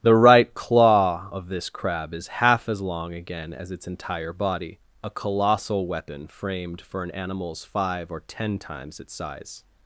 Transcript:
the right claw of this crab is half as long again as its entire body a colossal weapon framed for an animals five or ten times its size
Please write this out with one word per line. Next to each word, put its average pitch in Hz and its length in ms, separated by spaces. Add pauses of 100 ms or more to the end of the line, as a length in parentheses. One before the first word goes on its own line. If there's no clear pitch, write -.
the 113 120
right 120 400
claw 98 760
of 90 200
this 90 180
crab 82 460
is 85 140
half 120 420
as 101 100
long 85 340
again 85 380
as 85 180
its 90 160
entire 85 460
body 87 480 (240)
a 107 60
colossal 101 800
weapon 80 380
framed 90 540
for 92 240
an 87 80
animals 92 540
five 90 440
or 80 120
ten 107 360
times 73 440
its - 120
size - 520 (220)